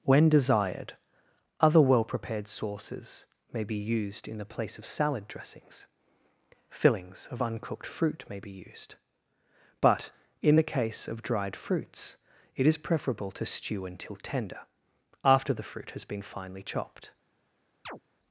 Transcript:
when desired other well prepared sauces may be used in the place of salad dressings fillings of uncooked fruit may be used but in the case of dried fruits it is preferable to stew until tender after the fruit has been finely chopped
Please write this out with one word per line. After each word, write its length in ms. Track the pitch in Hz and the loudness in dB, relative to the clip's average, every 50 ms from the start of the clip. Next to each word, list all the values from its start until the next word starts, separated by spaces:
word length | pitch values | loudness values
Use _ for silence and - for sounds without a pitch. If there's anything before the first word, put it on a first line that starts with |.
| _ | _
when 260 | - 135 147 160 160 | 6 6 8 8 8
desired 640 | 147 147 127 127 123 107 101 92 - - - - - _ _ _ _ _ _ _ _ _ _ _ _ _ | 6 6 6 6 4 4 2 0 -4 -8 -10 -12 -14 _ _ _ _ _ _ _ _ _ _ _ _ _
other 200 | - 156 151 165 | 4 6 8 8
well 240 | 143 131 131 117 113 | 8 8 6 4 4
prepared 440 | - - 113 - - 117 107 101 | 0 -4 -6 -4 -4 -6 -6 -4
sauces 800 | - - - - 104 104 101 - - 117 - 110 - - - - _ _ _ _ _ - | -6 -6 -6 -4 -6 -6 -8 -8 -10 -10 -10 -10 -8 -8 -8 -8 _ _ _ _ _ -6
may 100 | 117 110 | -6 -4
be 120 | 107 110 | -2 -4
used 520 | 104 101 107 117 113 104 101 101 - - | -4 0 0 0 0 0 -2 -6 -8 -10
in 120 | 113 113 107 | -8 -8 -8
the 80 | 104 | -10
place 320 | - - - 113 101 - - | -8 -6 -6 -6 -4 -6 -6
of 60 | 104 | -6
salad 420 | - - - 151 151 139 110 101 | -6 0 0 0 0 0 -4 -6
dressings 580 | - - - - - - - _ - - - - _ _ _ _ _ _ _ _ _ _ _ _ _ - _ _ _ | -8 -14 -12 -10 -12 -12 -12 _ -16 -16 -16 -16 _ _ _ _ _ _ _ _ _ _ _ _ _ -20 _ _ _
fillings 560 | - - - 143 113 95 90 90 92 - - - | -8 4 4 4 4 4 -4 -12 -14 -16 -12 -10
of 140 | 135 117 | -4 -4
uncooked 440 | 123 117 113 110 - - 120 _ - | -2 -2 -2 -6 -6 -8 -10 _ -10
fruit 380 | - - - 165 156 151 - - - | -14 -4 -2 -2 -2 -2 -4 -12 -12
may 100 | 107 98 | -12 -10
be 100 | 95 101 | -10 -12
used 460 | 95 95 - - - - - - - _ _ _ _ _ _ _ _ _ _ _ _ _ _ _ _ _ | -12 -12 -14 -16 -16 -16 -16 -16 -18 _ _ _ _ _ _ _ _ _ _ _ _ _ _ _ _ _
but 280 | - 127 104 - - - _ _ _ _ _ _ | 6 6 6 4 -2 -16 _ _ _ _ _ _
in 160 | - 151 151 | 4 6 6
the 160 | 156 156 - | 6 4 2
case 380 | - 147 117 113 113 - - | 0 0 0 0 -2 -6 -6
of 160 | - 113 113 - | -6 -8 -8 -4
dried 320 | - 120 104 98 101 - | -2 -2 -2 -2 -4 -6
fruits 600 | - - - 185 160 - _ - - - - - _ _ _ _ _ _ _ _ | -10 -4 -2 -2 -2 -2 _ -8 -6 -6 -6 -8 _ _ _ _ _ _ _ _
it 120 | - 131 | 2 2
is 100 | 151 156 | 2 2
preferable 540 | - - - 175 151 - 135 117 - 104 98 | 2 0 -2 -2 0 0 -4 -4 -2 -6 -8
to 140 | - - 113 | -4 -4 -4
stew 400 | - - - - - 110 98 92 | -4 -4 -6 -6 -6 -6 -4 -6
until 320 | 92 90 90 - - 101 | -8 -8 -10 -10 -10 -10
tender 480 | - - - - 131 110 90 - - - _ _ _ _ _ _ _ _ _ _ _ - | -12 -8 -4 -4 -4 -4 -4 -10 -14 -16 _ _ _ _ _ _ _ _ _ _ _ 4
after 300 | 139 135 131 - - 123 | 6 6 6 4 -2 -4
the 100 | 110 - | -4 -4
fruit 280 | - - 110 - - | -10 -12 -12 -12 -10
has 120 | - 113 - | -10 -10 -8
been 180 | - 104 101 | -6 -8 -8
finely 400 | 98 - - 98 95 95 92 98 | -8 -8 -10 -10 -10 -8 -10 -12
chopped 500 | 95 - - 131 - - _ - - - _ _ _ _ _ _ _ _ _ _ _ _ _ _ _ - 349 - _ _ _ _ _ _ | -12 -6 -6 -6 -6 -6 _ -20 -20 -20 _ _ _ _ _ _ _ _ _ _ _ _ _ _ _ -18 -18 -18 _ _ _ _ _ _